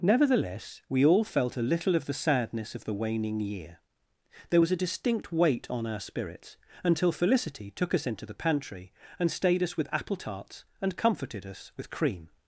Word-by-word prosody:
Nevertheless, 220 - +3
we 130 +1 +4
all 180 +8 +7
felt 125 - -1
a - - -1
little 170 +9 +2
of 165 -4 +1
the 140 - -3
sadness 120 -7 0
of 120 - -10
the 110 - -3
waning 110 0 -2
year. 95 -5 -6 0.7
There 170 -1 +7
was 165 +1 +5
a 185 - +3
distinct 185 +4 -2
weight 165 -7 +3
on 120 -2 -3
our 110 -2 -4
spirits - - -8 0.3
until 175 0 +4
Felicity 170 - 0
took 180 - -3
us 155 -7 +1
into 110 -5 -4
the - - -11
pantry 130 - -3 0.3
and 175 -1 +3
stayed 180 +1 +2
us 175 -1 -1
with 155 - -3
apple 200 - -1
tarts 100 - -10 0.2
and 190 -2 -1
comforted 135 - -1
us 95 -1 -12
with - - -10
cream. 80 -4 -2
145 Hz, 190 wpm, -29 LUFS, 110-180 Hz, 0.7 s, all